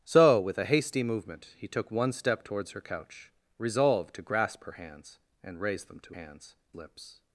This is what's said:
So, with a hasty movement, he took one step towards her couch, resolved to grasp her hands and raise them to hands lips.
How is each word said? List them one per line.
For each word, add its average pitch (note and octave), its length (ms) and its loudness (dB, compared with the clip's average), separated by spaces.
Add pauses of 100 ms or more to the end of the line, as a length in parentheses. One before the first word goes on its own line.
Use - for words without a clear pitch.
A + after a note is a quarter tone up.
So, D3+ 380 8
with F#2 160 -4
a G2 80 -2
hasty C3+ 380 0
movement, G#2 520 -6
he - 120 -14
took - 240 -4
one A#2+ 200 2
step A#2+ 320 0
towards G2+ 280 -6
her - 100 -12
couch, - 500 -12 (280)
resolved A#2 560 0
to G2 60 -12
grasp G#2+ 420 -2
her - 100 -12
hands D2+ 460 -16 (240)
and F2+ 180 -10
raise G2 240 -4
them - 160 -20
to - 140 -20
hands D#2 460 -18 (200)
lips. - 440 -18 (140)